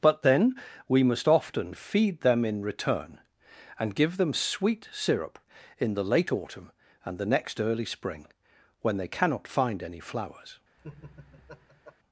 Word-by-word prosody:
But 155 0 +5
then 190 - +6 0.3
we 130 0 +5
must 125 +3 +2
often 160 +1 +3
feed 205 -5 0
them 120 -2 +4
in 105 -2 -2
return 105 0 -3 0.6
and 110 -3 -3
give 155 - +2
them 180 -8 +1
sweet 215 - 0
syrup 425 0 -1 0.4
in 110 - -1
the 100 -1 -2
late 100 - +2
autumn - - -6 0.3
and - - -7
the - - -4
next - - 0
early 115 +1 -1
spring - - -7 0.5
when 110 -3 0
they 95 -2 -5
cannot - - 0
find 120 -9 -1
any 85 0 -11
flowers. - - -9
130 Hz, 145 wpm, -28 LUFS, 110-165 Hz, 0.6 s, then